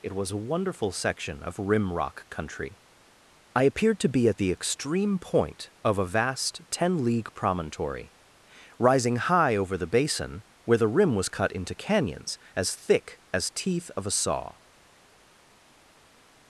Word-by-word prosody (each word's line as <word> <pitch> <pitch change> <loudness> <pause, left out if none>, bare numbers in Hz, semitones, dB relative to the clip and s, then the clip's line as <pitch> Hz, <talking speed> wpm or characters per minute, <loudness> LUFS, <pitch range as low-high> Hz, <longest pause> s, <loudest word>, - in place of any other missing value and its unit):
It - - -7
was 100 0 -3
a 105 +1 -5
wonderful 170 - -2
section 85 - -3
of - - -9
rim 100 -2 +1
rock 85 - -5
country. 65 - -9 0.8
I 125 - +5
appeared 210 +9 +4
to - - +3
be 130 -3 +4
at - - +3
the 95 -3 +1
extreme 185 - -1
point - - -1
of 105 -2 +2
a 100 - +1
vast 115 - 0
ten 175 -5 +1
league 115 -3 -1
promontory, 85 -5 -4 0.6
rising 125 0 +5
high 155 -2 +4
over 95 -1 -1
the 90 -3 -6
basin, 120 - +1 0.2
where 115 0 +5
the 115 -1 +4
rim 145 - +4
was 95 - +1
cut - - -1
into 90 -1 -7
canyons 215 +2 -1 0.2
as - - 0
thick 430 +3 +1
as - - +1
teeth 180 -3 -3
of 95 +2 -5
a 100 - -3
saw. - - 0
115 Hz, 155 wpm, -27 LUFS, -, 0.8 s, I